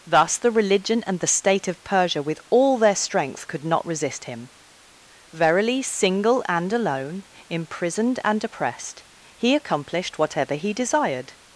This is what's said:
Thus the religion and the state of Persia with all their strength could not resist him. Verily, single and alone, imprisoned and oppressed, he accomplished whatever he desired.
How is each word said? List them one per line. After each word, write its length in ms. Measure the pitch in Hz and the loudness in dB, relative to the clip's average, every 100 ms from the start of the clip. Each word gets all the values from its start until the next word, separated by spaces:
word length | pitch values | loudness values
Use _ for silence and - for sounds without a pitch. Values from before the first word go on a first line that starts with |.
Thus 340 | - 160 165 - | 4 4 4 2
the 120 | 240 | 2
religion 520 | 226 202 196 196 226 | 2 2 2 2 -2
and 140 | - 180 | 0 -2
the 140 | 160 | 0
state 340 | - 196 196 - | 0 2 2 0
of 160 | 175 | -8
Persia 400 | - 190 180 151 | 0 2 2 0
with 160 | 147 156 - | -4 -6 2
all 280 | 240 269 254 | 4 4 4
their 180 | 220 | 4
strength 500 | 196 - 190 139 - - | 2 0 -2 -2 -8 -10
could 160 | 160 | -8
not 220 | 160 160 | -2 -2
resist 400 | 165 156 147 - | -2 -4 -4 -6
him. 240 | - 120 123 - - - - - - - - | -12 -14 -16 -20 -20 -20 -20 -20 -20 -20 -20
Verily, 500 | 160 160 175 220 262 | 0 4 4 2 0
single 640 | 254 - 190 190 214 262 - | -4 0 0 2 2 2 0
and 260 | 175 175 | -2 0
alone, 520 | 233 196 135 135 185 - - - | -2 0 -2 -6 -10 -14 -20 -8
imprisoned 680 | 165 160 - 175 185 240 254 | -6 -6 -4 -4 0 0 0
and 200 | 214 214 | 0 0
oppressed, 600 | 220 - 135 - - - - - - | -4 -4 -4 -4 -14 -16 -20 -20 -20
he 200 | - 240 | -2 2
accomplished 600 | 294 - 156 143 165 - - | 2 0 -4 -2 -6 -6 -2
whatever 380 | 156 160 131 | -2 0 -2
he 180 | 147 196 | -2 -2
desired. 600 | 202 247 302 240 127 131 - - | -2 0 0 0 -4 -8 -18 -20